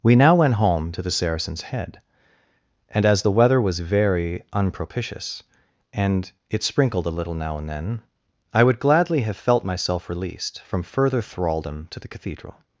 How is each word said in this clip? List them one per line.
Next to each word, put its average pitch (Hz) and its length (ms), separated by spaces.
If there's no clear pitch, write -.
We 117 120
now 139 180
went 156 220
home 87 380
to 90 100
the 90 80
Saracen's 82 500
Head; - 400
and 104 160
as 104 160
the 101 160
weather 123 240
was 90 200
very 90 600
unpropitious, - 920
and 98 380
it 107 140
sprinkled 110 420
a 82 100
little 85 200
now 78 240
and 78 100
then, 85 320
I 117 120
would 123 160
gladly 156 420
have 110 160
felt 123 260
myself 92 460
released 87 540
from - 180
further 131 400
thraldom 80 680
to - 80
the - 80
Cathedral. - 480